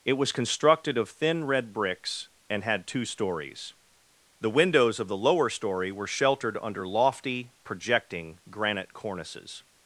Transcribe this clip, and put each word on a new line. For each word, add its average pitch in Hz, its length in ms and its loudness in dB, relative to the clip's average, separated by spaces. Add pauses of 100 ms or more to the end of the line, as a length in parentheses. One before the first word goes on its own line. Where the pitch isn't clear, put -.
It 160 100 2
was 135 180 2
constructed 147 640 2
of 110 120 0
thin 160 360 -2
red 131 280 0
bricks, 98 560 -4 (200)
and 104 140 -2
had 104 240 -2
two 120 180 -4
stories. 85 680 -6 (680)
The 110 80 0
windows 131 500 4
of 107 80 -4
the 98 80 -2
lower 131 340 4
story 95 420 -2
were 98 160 -6
sheltered 135 540 0
under 101 260 -6
lofty, 123 640 0 (120)
projecting 90 760 -2 (100)
granite 101 440 -4
cornices. - 720 -10 (220)